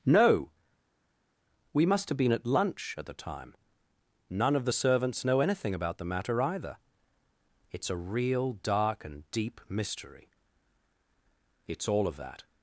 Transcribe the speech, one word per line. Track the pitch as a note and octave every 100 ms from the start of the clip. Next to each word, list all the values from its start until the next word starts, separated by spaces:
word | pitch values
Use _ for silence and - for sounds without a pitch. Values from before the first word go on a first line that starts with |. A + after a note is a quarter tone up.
"No, | - F3+ A#3 G2 C2+ _ _ _ _ _ _ _ _ _ _ _ _
we | C#3+ E3+
must | G3 -
have | C3+
been | B2
at | A#2 A#2+
lunch | C3+ G3+ - - -
at | D2+
the |
time. | - - C#2+ B1+ _ _ _ _ _ _ _ _
None | F#2+ B2 C#3+
of |
the | B2
servants | - C3 B2+ B2+ -
know | B2+ C3
anything | D#3 G3+ G#2+
about | F#2 E2+ -
the |
matter, | F2 F2+ - A#2
either. | C#3 F#3 D#2 - _ _ _ _ _ _ _ _ _
It's | - -
a | F2+
real, | F2 A2+ B2 B2+ C3 G#2+
dark | - G2+ G#2+ G#2+
and | - D2 -
deep | A#2 A2 - -
mystery." | G2+ G#2 - C#2+ C#2 _ _ _ _ _ _ _ _ _ _ _ _ _ _ -
"It's | E2 -
all | G#2 F#2+
of | C#2
that | C2 C#2 - _